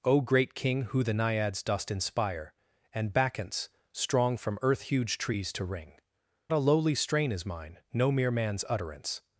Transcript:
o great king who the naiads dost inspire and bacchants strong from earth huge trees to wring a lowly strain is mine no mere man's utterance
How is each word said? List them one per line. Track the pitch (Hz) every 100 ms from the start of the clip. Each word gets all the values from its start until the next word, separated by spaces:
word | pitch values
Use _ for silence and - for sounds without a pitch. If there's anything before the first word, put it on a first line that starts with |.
o | 131 143
great | 123 131 131
king | - 135 131
who | 120 131
the | 117
naiads | 107 113 110 104 101
dost | - 101 -
inspire | 98 - - 104 85 78 _ _ _ _
and | 113 110
bacchants | 127 131 - 92 - - _ _
strong | - - 131 123
from | 120 - 101
earth | 131 135
huge | - 135 117 -
trees | - 101 95
to | -
wring | 92 90 78 - _ _ _ _ _
a | 160
lowly | 139 160 160
strain | 139 - 151 147
is | 95
mine | 87 85 78 90 _
no | 117 131
mere | 135 127
man's | 117 110 101 -
utterance | 113 82 73 - - _